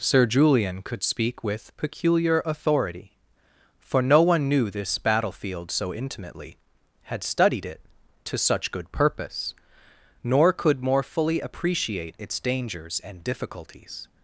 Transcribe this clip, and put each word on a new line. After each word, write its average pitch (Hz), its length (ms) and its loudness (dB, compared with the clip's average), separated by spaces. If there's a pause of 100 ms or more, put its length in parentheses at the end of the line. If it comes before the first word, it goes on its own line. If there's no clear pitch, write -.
Sir 127 220 4
Julian 113 560 4
could - 220 -8
speak - 400 -4
with 107 340 -6
peculiar 165 680 0
authority, 117 680 -2 (680)
for - 220 0
no 143 220 8
one 165 260 4
knew 131 220 2
this 101 260 -4
battlefield 98 720 -2
so 92 240 -4
intimately, 87 640 -8 (460)
had 113 200 -8
studied 139 440 0
it 85 140 -10 (420)
to - 120 -6
such - 360 0
good 87 200 -8
purpose, - 600 -2 (720)
nor 147 300 4
could 139 280 0
more 131 200 2
fully 160 400 -2
appreciate 104 760 -4
its - 220 -8
dangers 120 640 -4
and 92 180 -14
difficulties. - 880 -8 (160)